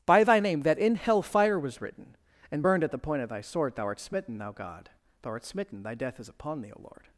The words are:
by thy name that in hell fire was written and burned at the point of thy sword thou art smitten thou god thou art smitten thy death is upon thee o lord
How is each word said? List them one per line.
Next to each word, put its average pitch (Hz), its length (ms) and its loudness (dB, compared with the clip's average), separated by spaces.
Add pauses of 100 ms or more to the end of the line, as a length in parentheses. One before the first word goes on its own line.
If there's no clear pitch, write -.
by 196 180 8
thy 220 160 6
name 185 220 0
that 156 180 2
in 220 160 4
hell 214 260 2
fire 208 380 2
was 139 220 -6
written - 340 -14 (360)
and 147 120 -4
burned 180 220 4
at 156 80 0
the - 80 -8
point 147 240 -4
of 113 60 -8
thy 107 120 -8
sword 143 340 -4
thou 107 100 -6
art 101 140 -4
smitten 190 400 -8
thou 104 120 -10
god 92 400 -14 (320)
thou 123 80 -8
art 113 140 -10
smitten 110 380 -10
thy 107 120 -8
death 123 240 -8
is 113 100 -16
upon 151 320 -10
thee 107 140 -14
o - 60 -20
lord - 260 -20 (100)